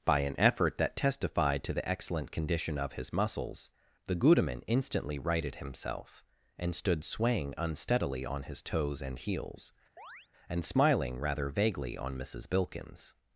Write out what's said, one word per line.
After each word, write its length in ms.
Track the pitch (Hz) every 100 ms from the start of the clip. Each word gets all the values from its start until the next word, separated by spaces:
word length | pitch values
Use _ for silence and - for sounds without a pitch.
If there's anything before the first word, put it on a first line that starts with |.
By 180 | - 73
an 140 | 69 -
effort 380 | 113 - 85 -
that 180 | 80
testified 680 | - 139 - 85 - 73 71
to 100 | -
the 140 | 73 -
excellent 440 | 92 - 82 71
condition 480 | - 78 85 - 73
of 140 | 69
his 200 | - 65
muscles, 560 | 90 107 - 55 53 - _ _ _ -
the 80 |
gudeman 480 | 90 127 156 78 60
instantly 540 | - 123 135 - 71 73
righted 360 | 73 85 73
himself, 680 | - 69 67 - 50 - - _ _ _ -
and 180 | 87
stood 300 | 87 - 82
swaying 480 | - - 117 110 71 67
unsteadily 680 | 82 78 - 123 78 65
on 180 | 65 71
his 200 | 69 71
toes 400 | - 85 73 69
and 140 | 67 64
heels, 560 | - 87 50 50 - _ _ - - - - _ -
and 160 | 87
smiling 540 | - 127 151 113 65 62
rather 300 | 73 71 71
vaguely 480 | 78 110 82 64 50
on 200 | 65 65
Missus 300 | 65 - -
Bilkins. 680 | 95 90 - - - - - _